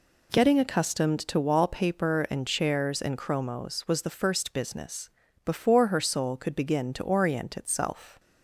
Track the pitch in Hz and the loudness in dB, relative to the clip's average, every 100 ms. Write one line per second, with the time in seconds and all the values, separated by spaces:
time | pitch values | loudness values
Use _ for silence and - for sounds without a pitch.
0 | _ _ _ - 254 285 262 - 160 - | _ _ _ 4 6 6 2 0 0 0
1 | 156 151 - 165 143 151 175 - 180 170 | 0 0 0 -2 2 2 2 0 -4 -2
2 | 160 160 - 139 131 - 156 143 143 143 | -2 0 -2 -4 -4 0 0 0 -2 -2
3 | 143 131 - 143 127 120 123 - - 165 | -4 -6 -4 -2 -2 -6 -8 -8 -2 -2
4 | - - 190 185 - 139 117 - 71 - | -2 -2 -2 -2 -4 -6 -6 -10 -10 -12
5 | - _ _ _ - 165 - 240 226 170 | -14 _ _ _ -6 -2 4 6 6 2
6 | - 147 131 131 - 147 139 151 127 135 | 0 -2 -4 -4 -4 -4 0 0 -2 -6
7 | - 196 185 127 - - - - - - | 0 2 2 0 -6 -10 -6 -2 -2 -4
8 | - - _ _ | -18 -20 _ _